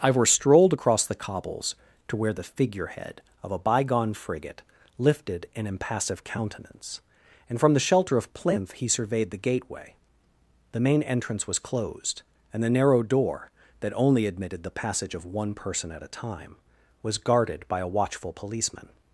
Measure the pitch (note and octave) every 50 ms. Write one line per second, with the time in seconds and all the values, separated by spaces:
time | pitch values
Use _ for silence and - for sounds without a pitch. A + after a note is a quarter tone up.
0 | - C3+ C3 C3 A#2 - - - - C#3 C#3+ E3 F#3 F#3 D#3 C3 - B2 A2+ G#2+
1 | - - G#2 - - - G2 F#2+ - F2+ - - - - - _ _ _ _ _
2 | _ - - G#2 A2 G#2+ G2+ F2+ F2 - _ - C3+ A2+ G2 G2 E2 - - -
3 | - - - - _ _ _ _ - F#2+ G2 F2+ - A2 A#2 C3 C#3 C3 B2+ A#2+
4 | A2+ A2 G#2 - - - F2 D2+ - - - - _ _ _ _ _ _ _ -
5 | B2 D3 D3 - _ - - F2 - - _ A#2 G#2+ G#2 F#2+ F#2 - - A2+ G#2
6 | - - F#2+ - _ - - A2 A2+ G#2 - - - - - - - - - -
7 | _ _ _ _ _ _ - _ _ _ A#2+ A2+ D3+ D3+ D3+ C3+ - - F#3+ F#3
8 | F#3 - C#3 A#2 - - _ - - - - G#2 F#2+ - - - B2+ A2 - -
9 | A#2 G#2 A#2 A2+ A2 F2+ G2 G2 - B2+ B2+ B2+ - _ - - - - _ _
10 | _ _ _ _ _ _ _ _ _ _ _ _ _ _ - A2+ B2 C3+ D3 D3+
11 | D3+ - B2+ A#2+ - - A2+ G2+ - - F#2 - - - - B2 G#2+ D#2+ - -
12 | - - - - _ _ _ _ _ _ - A2 A2+ A2+ A#2+ C3 C3+ C#3+ C3 A#2+
13 | A2+ G#2+ C3 C3+ B2+ F2+ C#2 - - - _ _ _ _ _ _ - G#2 G2 G#2
14 | B2+ C#3 C3+ A#2+ G#2+ G2+ F2+ F#2 F#2+ F2 F#2+ E2+ E2 F2+ _ - - A2 G2+ -
15 | G2+ F#2+ - E2+ D#2+ F2 F#2 G#2+ G#2+ G#2 G2+ - - G2+ F2+ - - E2 D#2+ D#2
16 | D2+ - - - - A#2 G2+ D#2+ D2+ - - _ _ _ _ _ _ _ _ _
17 | - A2+ G#2 - _ - A#2+ A#2+ A#2 - D#2+ - - _ F#2 F2+ F#2 F2+ F#2 G#2
18 | G2 - - - - F2+ D#2+ - - G2+ A2+ A2+ A2 - - - - - _ _
19 | _ _